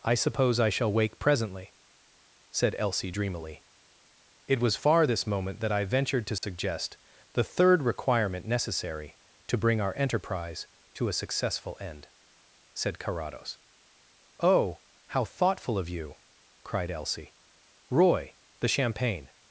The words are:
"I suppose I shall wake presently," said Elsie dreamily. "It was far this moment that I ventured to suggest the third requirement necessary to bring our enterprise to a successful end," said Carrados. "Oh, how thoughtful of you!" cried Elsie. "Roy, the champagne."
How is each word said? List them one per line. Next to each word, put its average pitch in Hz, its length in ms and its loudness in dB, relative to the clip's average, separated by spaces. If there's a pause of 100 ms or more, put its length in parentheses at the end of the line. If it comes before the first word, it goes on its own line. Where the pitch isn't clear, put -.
"I 120 120 2
suppose 120 440 2
I 113 100 4
shall 107 220 0
wake 110 280 2
presently," 107 560 0 (760)
said - 300 0
Elsie 95 320 -2
dreamily. 90 560 -4 (840)
"It 127 140 2
was 117 160 2
far 160 280 4
this 123 220 2
moment 95 360 -2
that 110 100 0
I 101 140 0
ventured 123 420 0
to 113 80 -4
suggest 90 640 -6 (340)
the 120 100 0
third 185 380 4
requirement 110 640 0
necessary 87 760 -4 (280)
to 117 100 0
bring 113 240 2
our 98 140 0
enterprise 95 720 -4 (280)
to 117 140 0
a 95 80 -2
successful - 640 -4
end," 78 280 -12 (640)
said - 240 -4
Carrados. 80 580 -6 (840)
"Oh, 147 420 2 (260)
how 127 180 0
thoughtful 175 540 0
of 85 100 -4
you!" 80 280 -6 (460)
cried 90 280 -4
Elsie. 78 420 -8 (560)
"Roy, 127 460 2 (240)
the 120 100 0
champagne." 113 640 -2 (200)